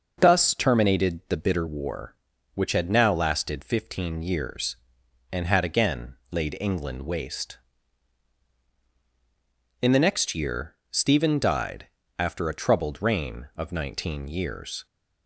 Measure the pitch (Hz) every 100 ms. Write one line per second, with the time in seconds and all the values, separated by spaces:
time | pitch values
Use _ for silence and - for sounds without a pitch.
0 | _ - 175 180 - - - 117 104 95
1 | 92 85 _ 82 95 87 82 73 69 50
2 | - _ _ _ _ - 95 95 85 113
3 | 113 85 80 76 - 73 - 113 - -
4 | 87 82 85 85 65 - - - _ _
5 | _ _ _ 90 87 95 87 113 104 65
6 | 64 67 _ 82 78 - 104 90 71 64
7 | 71 85 65 - - - _ _ _ _
8 | _ _ _ _ _ _ _ _ _ _
9 | _ _ _ _ _ _ _ _ 123 135
10 | 165 - - - 71 60 - _ _ -
11 | - 147 156 147 104 71 - 50 - _
12 | _ - 87 - 82 - - 101 76 71
13 | 113 98 67 57 65 - 85 85 69 -
14 | 87 73 69 85 82 50 50 - - _
15 | _ _